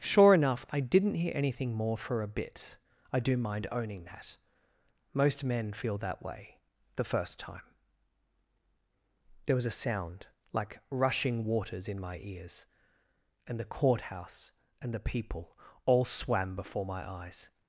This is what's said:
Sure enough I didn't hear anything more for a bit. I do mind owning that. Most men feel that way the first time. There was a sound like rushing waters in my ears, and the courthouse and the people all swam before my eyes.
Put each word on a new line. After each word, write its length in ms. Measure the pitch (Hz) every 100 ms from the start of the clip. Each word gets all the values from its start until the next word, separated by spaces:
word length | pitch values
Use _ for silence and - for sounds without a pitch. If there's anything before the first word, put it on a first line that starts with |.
Sure 300 | - - 202
enough 320 | 185 143 120 -
I 80 | 143
didn't 340 | 123 190 208
hear 180 | 165 175
anything 400 | 139 139 127 127
more 200 | 110 110
for 280 | 110 - 120
a 40 | 104
bit. 500 | 107 - - - - _ _ _
I 60 | 135
do 180 | 127 123
mind 300 | 113 104 104
owning 340 | 120 110 98
that. 320 | 87 - - - _ _ _ _ _ _ _
Most 300 | 139 143 -
men 300 | 131 120 107
feel 260 | 101 117 101
that 240 | 98 -
way 360 | - - 107 - _ _ _
the 80 | -
first 340 | 123 110 87 -
time. 240 | - 90 - _ _ _ _ _ _ _ _ _ _ _ _ _ _ _ - -
There 100 | -
was 120 | 127 120
a 40 |
sound 540 | - 123 104 85 90 - _ _
like 260 | 113 104 - _
rushing 560 | 131 131 - 131 117
waters 460 | 110 113 98 92 101
in 100 | 98
my 180 | 90 87
ears, 460 | 98 92 85 - - _ _ _ _ _ _ _
and 140 | - 117
the 60 |
courthouse 880 | - - 135 117 - 95 87 - - _ _ _
and 120 | 123
the 80 | 107
people 560 | - 123 110 85 82 _ - -
all 200 | - 127
swam 500 | 127 - - 107 92
before 300 | 92 101 104
my 220 | 95 92 87
eyes. 420 | 92 87 - - _